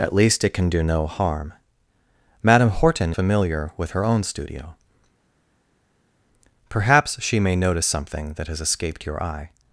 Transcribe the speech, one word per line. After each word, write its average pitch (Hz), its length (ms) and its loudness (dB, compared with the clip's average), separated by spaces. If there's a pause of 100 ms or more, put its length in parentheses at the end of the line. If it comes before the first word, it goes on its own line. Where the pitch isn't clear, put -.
"At 82 140 -4
least 107 280 4
it 101 120 0
can 90 120 2
do 85 140 2
no 80 240 0
harm. 76 480 -4 (880)
Madame 117 300 6
Horton 98 420 2
familiar 90 680 0
with 98 140 -4
her 95 140 -2
own 113 180 0
studio. 76 540 -10 (1900)
Perhaps 127 520 2
she - 160 -2
may 95 160 2
notice 90 320 0
something 76 500 -6
that 78 120 -8
has 78 160 -8
escaped - 420 -6
your 76 180 -6
eye." 76 280 -8 (240)